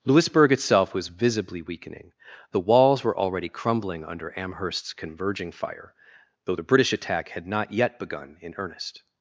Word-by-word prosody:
Louisbourg 155 Hz, 0 st, +6 dB
itself 135 Hz, -8 st, +4 dB
was 90 Hz, -2 st, -4 dB
visibly 95 Hz, -1 st, -2 dB
weakening. 85 Hz, 0 st, -13 dB, 0.4 s
The -, -, 0 dB
walls 130 Hz, +4 st, +6 dB
were -, -, 0 dB
already 95 Hz, -3 st, -2 dB
crumbling 100 Hz, -9 st, -3 dB
under 85 Hz, +2 st, -10 dB
Amherst's 95 Hz, 0 st, -5 dB
converging 90 Hz, +3 st, -6 dB
fire, 80 Hz, -, -10 dB, 0.5 s
though 90 Hz, -, -2 dB
the 85 Hz, -, -5 dB
British 130 Hz, +9 st, +4 dB
attack -, -, -3 dB
had 85 Hz, 0 st, -11 dB
not 105 Hz, +1 st, -3 dB
yet -, -, 0 dB
begun 75 Hz, +1 st, -11 dB
in 85 Hz, -, -14 dB
earnest. -, -, -8 dB
95 Hz, 155 wpm, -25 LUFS, 85-120 Hz, 0.5 s, Louisbourg